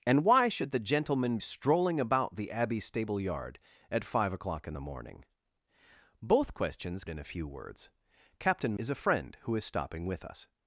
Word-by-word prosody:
And 135 +5 +5
why 250 -1 +8
should 145 -9 -2
the 130 - +1
gentleman 130 -1 +1
strolling 165 - +2
about 130 +1 +2
the 105 -1 -6
Abbey 115 0 0
stable 105 -1 -2
yard 70 -10 -5 0.3
at - - 0
five - - +1
o'clock - - -6
in 80 - -7
the 70 - -7
morning?" 70 -2 -11 1.0
"Both - - +4
questions 90 +2 -4
in 80 -2 -7
a 75 - -10
few 80 +2 -7
words. 70 -1 -12 0.5
Captain 185 - +1
Is 115 +5 -4
a 140 - 0
friend - - +1
who 115 - -3
is 110 -1 0
stopping 85 +2 -4
with 95 -2 -5
us. - - -13
115 Hz, 180 wpm, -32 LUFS, 90-135 Hz, 1.0 s, why